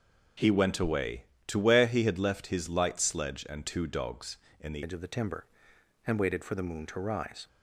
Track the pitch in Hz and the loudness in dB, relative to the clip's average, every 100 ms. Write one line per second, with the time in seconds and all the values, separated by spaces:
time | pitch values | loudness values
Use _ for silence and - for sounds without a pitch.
0 | _ _ _ - 110 98 95 - 87 76 | _ _ _ 2 4 6 4 2 0 0
1 | 62 58 - _ - 104 107 120 120 120 | -2 -6 -14 _ -4 2 6 8 8 4
2 | 113 90 101 98 - 92 82 87 90 - | 2 2 0 -2 -4 -4 -2 0 0 0
3 | - 85 71 69 - 76 73 90 82 71 | -2 -2 -4 -6 -10 -8 -6 -4 -2 -2
4 | 62 62 - - _ _ 76 76 80 87 | -4 -8 -12 -14 _ _ -8 -8 -8 -8
5 | 87 - 107 82 - _ - _ _ _ | -6 -4 -4 -6 -12 _ -20 _ _ _
6 | - 107 95 87 - 98 90 80 78 95 | -4 0 2 0 -4 -4 -4 -6 -8 -6
7 | 101 101 60 - - _ | -4 -4 -6 -10 -20 _